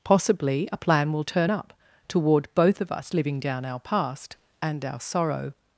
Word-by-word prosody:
Possibly 175 -5 +3
a 205 - -4
plan 155 -4 +3
will 150 0 -1
turn 170 +4 +1
up 210 -1 -3 0.3
toward 155 -4 +3
both 180 +4 +5
of 195 - -4
us - - -7
living 145 -5 0
down 130 -2 -4
our 125 -1 -6
past, 160 - -3 0.2
and 150 -2 -3
our 135 -3 -6
sorrow." 125 - -2
155 Hz, 175 wpm, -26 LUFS, 140-180 Hz, 0.3 s, both